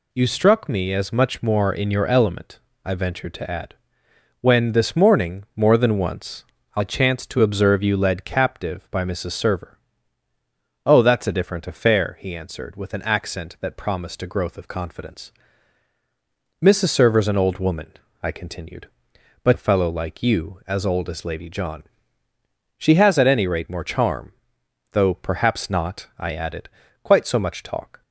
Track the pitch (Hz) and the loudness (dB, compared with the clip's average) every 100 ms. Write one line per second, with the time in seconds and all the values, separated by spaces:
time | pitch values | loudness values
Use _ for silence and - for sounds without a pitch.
0 | _ - 120 - 190 220 - 101 92 95 | _ -2 -2 4 4 4 0 -4 -2 -2
1 | 98 117 127 - 113 107 101 - 104 101 | -2 0 0 0 0 2 0 0 -2 0
2 | 98 127 104 87 - - _ _ 92 92 | 2 2 2 -2 -14 -20 _ _ -8 -4
3 | 92 87 85 - - 87 - - _ _ | -4 -6 -12 -10 -8 -8 -8 -18 _ _
4 | _ _ _ _ 127 123 117 113 110 - | _ _ _ _ 4 4 4 0 0 4
5 | 208 175 87 95 - - 107 117 120 104 | 4 4 0 -6 -12 2 4 6 4 2
6 | 90 - - - _ _ _ - 107 - | 0 -4 -12 -18 _ _ _ -6 -4 0
7 | 131 127 - - 110 101 101 101 101 98 | 0 0 -4 0 2 4 4 4 2 2
8 | 95 95 - 135 131 _ 82 90 _ 95 | 0 -2 -4 0 0 _ -8 -8 _ -4
9 | 90 87 87 - 113 95 - _ _ _ | -4 -6 -8 -2 0 0 -6 _ _ _
10 | _ _ _ _ _ _ _ _ - 143 | _ _ _ _ _ _ _ _ 4 6
11 | 117 123 - 90 - 85 87 - 113 104 | 6 2 -2 -4 -4 -8 -10 -2 2 2
12 | 87 - 98 85 78 - 64 - 98 104 | 0 -8 -12 -12 -12 -12 -12 -10 -10 -8
13 | 110 107 - 95 85 - 95 - - 92 | -2 -4 -4 -10 -12 -8 -8 -6 -6 -4
14 | 85 - 90 101 87 - - 92 87 - | -6 -10 -6 -4 -4 -8 -10 -8 -8 -10
15 | 82 - - _ _ _ _ _ _ _ | -14 -16 -20 _ _ _ _ _ _ _
16 | _ _ _ _ _ _ 175 202 175 - | _ _ _ _ _ _ 2 4 0 4
17 | 120 110 101 101 95 92 92 82 80 _ | 4 4 2 2 0 0 -4 -4 -10 _
18 | _ _ 85 - 85 - 80 87 - _ | _ _ -8 -8 -12 -12 -12 -16 -20 _
19 | _ _ _ _ 123 120 - 98 85 82 | _ _ _ _ 0 2 2 2 2 -2
20 | 82 - 120 98 80 92 - 98 95 90 | -6 -2 0 0 -2 -14 -6 -4 -2 -2
21 | 87 85 87 82 82 82 87 78 - _ | -4 -8 -8 -8 -8 -8 -8 -8 -18 _
22 | _ _ _ _ _ _ _ _ - 160 | _ _ _ _ _ _ _ _ 2 6
23 | 208 147 127 131 92 85 82 87 80 - | 6 4 2 2 0 -2 -4 -8 -6 -2
24 | 110 65 - _ _ _ _ _ _ 107 | -2 -2 -10 _ _ _ _ _ _ 2
25 | 98 90 - 92 117 - - 95 85 - | 2 0 -4 0 0 -2 -4 -4 -4 -8
26 | - - 85 80 80 82 - _ _ _ | -18 -10 -8 -6 -8 -8 -16 _ _ _
27 | - 196 - 117 90 - - - - - | 0 0 2 -2 -2 -8 -10 -12 -12 -20
28 | _ | _